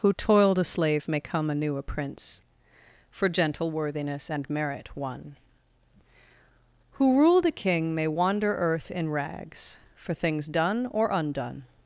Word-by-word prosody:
Who 200 -2 +5
toiled 200 -1 +5
a 185 - +4
slave 155 -3 +1
may 155 -2 0
come 155 0 -2
anew 145 -1 -1
a 140 - -6
prince 145 -1 -6 0.7
For 195 - +1
gentle 165 -2 0
worthiness 150 -1 -4
and 145 -2 -4
merit 150 -1 -4
won; 140 +1 -8 1.6
Who 270 -1 +4
ruled 350 +4 +7
a 340 - +4
king 165 - 0
may 160 0 0
wander 195 +6 +1
earth 165 -2 -1
in 165 -3 -3
rags 145 -1 -6 0.2
For 170 - -6
things 155 -2 -2
done 175 +10 0
or 220 0 +1
undone." 140 -7 -3
160 Hz, 145 wpm, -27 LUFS, 150-190 Hz, 1.6 s, ruled